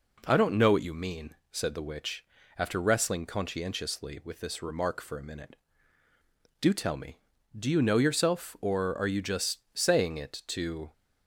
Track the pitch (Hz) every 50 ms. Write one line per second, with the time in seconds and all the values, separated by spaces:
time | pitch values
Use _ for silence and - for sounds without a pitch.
0 | _ _ _ _ - - 120 185 220 185 98 107 113 110 104 92 - 87 80 82
1 | 90 92 87 80 76 73 - _ _ _ - - - 80 76 85 78 73 76 76
2 | - - - - _ _ _ _ - _ _ - 87 - - 95 87 104 113 113
3 | - - 101 85 82 - - 104 92 - - 82 82 95 - - 78 73 - -
4 | - 71 73 80 80 82 82 - - 82 - - 85 80 78 82 87 90 - -
5 | - - 76 71 69 78 78 73 71 - - _ _ _ _ _ _ _ _ _
6 | _ _ _ _ _ _ _ _ _ _ _ _ - 165 196 - - 95 76 69
7 | - - - _ _ _ _ _ _ _ - 110 101 127 165 165 131 107 104 117
8 | 131 151 147 - - 165 175 175 - - - - - 101 98 95 95 92 - -
9 | 101 101 98 101 95 101 98 90 - - - _ _ _ _ - - - 175 151
10 | 92 82 80 78 73 - - - _ - - 92 87 85 82 80 78 80 _ _
11 | _ _ _ _ _